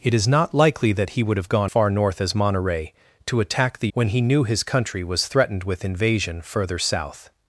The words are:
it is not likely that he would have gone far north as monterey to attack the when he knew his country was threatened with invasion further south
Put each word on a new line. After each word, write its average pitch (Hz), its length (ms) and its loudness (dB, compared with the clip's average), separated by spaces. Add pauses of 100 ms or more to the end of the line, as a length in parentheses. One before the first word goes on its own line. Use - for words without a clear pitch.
it 120 140 2
is 110 120 2
not 147 280 2
likely 143 380 4
that 98 180 -2
he 123 100 -2
would 107 160 0
have 92 120 -4
gone 101 220 0
far 104 240 2
north 101 320 0
as 95 140 -2
monterey 92 580 0 (320)
to 120 160 0
attack 127 380 -2
the 110 140 -2
when 120 160 0
he 117 120 0
knew 131 240 4
his 107 180 0
country 107 400 -2
was 87 240 -2
threatened 104 380 0
with 95 200 -4
invasion 95 580 -2
further 90 360 -4
south - 520 -6 (200)